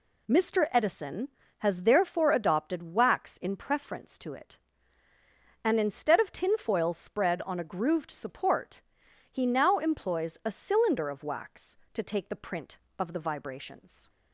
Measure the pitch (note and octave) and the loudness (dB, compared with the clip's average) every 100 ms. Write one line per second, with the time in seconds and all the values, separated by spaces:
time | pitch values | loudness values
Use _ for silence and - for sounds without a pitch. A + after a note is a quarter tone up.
0 | _ _ - C#4+ F#4 F#4 D#4+ B3 G#3 - | _ _ 2 2 4 2 4 2 0 -4
1 | C#3+ E3 C4+ _ _ _ G#3+ F3+ F3+ C#4 | -6 -6 -8 _ _ _ -2 2 6 6
2 | F#4+ - D#4 A3+ F#3+ D#3 - F3 E3+ F3+ | 4 2 2 4 2 0 0 -8 -4 2
3 | B3 F3 - - F#3 G3 - C#4+ - F3 | 2 2 -4 -6 -6 -6 -4 -4 -4 -12
4 | - - D#3+ C3+ - - _ _ _ _ | -12 -14 -12 -12 -14 -20 _ _ _ _
5 | _ _ _ _ _ _ A3 A3+ G#3 - | _ _ _ _ _ _ 0 2 0 0
6 | - E4+ G#4 - F#4 G#4+ - F#3 E3 F3 | 4 4 4 0 0 0 2 2 2 -2
7 | - - F#3 F3 - F3+ E3 F3+ B3 E4 | -6 0 0 0 -2 -4 -4 -2 0 0
8 | - - - - F#4 F3 - - _ _ | -2 -10 -10 -2 0 0 -2 -18 _ _
9 | _ _ _ - B3 B3 D4+ G4 D#4+ D#4 | _ _ _ -2 0 4 4 2 0 -2
10 | G3 E3+ D#3+ - - F#3+ - G#4 A4+ B3+ | -2 -2 -4 -4 -6 -4 0 2 4 2
11 | D3 C#3+ D3 A#2+ - - - - _ - | -2 -6 -6 -8 -8 -10 -10 -10 _ -8
12 | - G#3 - G3 - F3 C3 - _ - | -4 -6 -4 -10 -6 -8 -8 -18 _ -8
13 | E3+ E3 D#3+ D3+ C3+ C3 - C3 - - | -6 -4 -4 -4 -6 -10 -14 -16 -14 -14
14 | - _ _ | -14 _ _